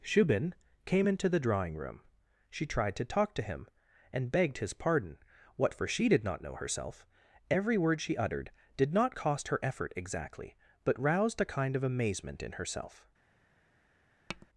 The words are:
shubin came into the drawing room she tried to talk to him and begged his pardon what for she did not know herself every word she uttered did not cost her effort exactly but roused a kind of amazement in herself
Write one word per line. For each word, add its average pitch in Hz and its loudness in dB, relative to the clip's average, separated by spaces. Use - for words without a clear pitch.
shubin 160 4
came 190 2
into 196 2
the 170 2
drawing 98 0
room 65 -8
she - -6
tried 104 0
to 123 -2
talk 202 0
to - -2
him 85 -8
and 127 -2
begged 165 2
his - -4
pardon 120 0
what - 2
for 95 -4
she 117 0
did 131 6
not 92 -4
know 69 -8
herself - -6
every 202 2
word 160 2
she - -2
uttered - -2
did 139 2
not 233 2
cost 143 -2
her 143 0
effort - -4
exactly - -8
but 127 2
roused 180 2
a 202 2
kind 135 -2
of 131 0
amazement 113 -2
in - -6
herself - -8